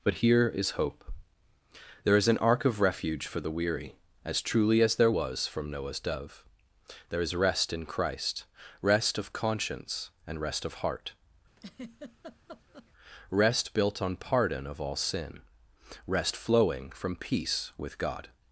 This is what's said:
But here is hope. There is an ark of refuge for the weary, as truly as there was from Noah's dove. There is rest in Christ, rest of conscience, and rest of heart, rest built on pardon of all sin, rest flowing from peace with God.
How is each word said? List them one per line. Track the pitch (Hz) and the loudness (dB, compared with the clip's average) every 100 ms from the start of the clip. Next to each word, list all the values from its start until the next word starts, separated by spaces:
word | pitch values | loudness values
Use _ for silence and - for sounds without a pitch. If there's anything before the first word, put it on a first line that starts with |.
But | 107 | 0
here | - 117 120 120 | 2 4 6 4
is | 76 98 | 0 -2
hope. | - 76 - - - - _ _ _ _ - - - | 0 -2 -4 -10 -10 -10 _ _ _ _ -20 -20 -4
There | - 104 | 4 6
is | 104 | 6
an | 110 | 4
ark | 117 120 | 4 4
of | 135 104 | 2 4
refuge | 98 - 82 78 - | 2 2 -4 -4 -4
for | 87 | -4
the | 80 | -4
weary, | 82 85 73 67 - _ _ | -2 -2 -2 -6 -14 _ _
as | - - | -4 -4
truly | - 113 107 113 | 2 4 6 6
as | 113 | 4
there | - 113 | 4 4
was | 98 69 65 - | 4 -2 -4 -6
from | - 73 | -6 -6
Noah's | 71 69 - | -6 -6 -6
dove. | 87 76 73 - - _ _ _ - - - | -4 -4 -8 -16 -20 _ _ _ -20 -20 -6
There | 87 | -2
is | 82 | -2
rest | 87 95 92 - | 2 2 2 -2
in | 82 | -4
Christ, | 80 - 82 69 - - - - - - | -6 -2 -2 -2 -6 -8 -16 -20 -20 -2
rest | 98 107 - - | 2 4 2 -4
of | 98 | -8
conscience, | - 110 107 - - - - - _ - | -2 -2 -2 -4 -6 -8 -10 -10 _ -10
and | 80 | -6
rest | 76 - | -4 -4
of | - | -6
heart, | - 82 64 - - _ _ _ _ 190 - 233 - 262 _ 233 _ _ 311 _ 285 _ _ - - - | -4 -4 -4 -12 -18 _ _ _ _ -20 -16 -16 -14 -18 _ -20 _ _ -20 _ -20 _ _ -20 -20 -2
rest | 95 107 123 - | 4 4 2 -2
built | 110 101 - | 0 0 0
on | 92 | -4
pardon | 92 - 127 98 69 | -4 0 2 2 -2
of | 69 73 | -6 -6
all | 71 | -4
sin, | 71 - 92 76 - - _ _ _ - - - | -4 -4 -4 -6 -12 -20 _ _ _ -20 -16 -2
rest | 90 85 - | 0 0 -4
flowing | - 117 98 67 69 | 4 4 4 0 -8
from | - 92 | -8 -6
peace | 87 - 87 - - - - | -6 -2 -2 -2 -4 -6 -8
with | 73 - | -8 -4
God. | 80 65 - _ _ | -4 -4 -12 _ _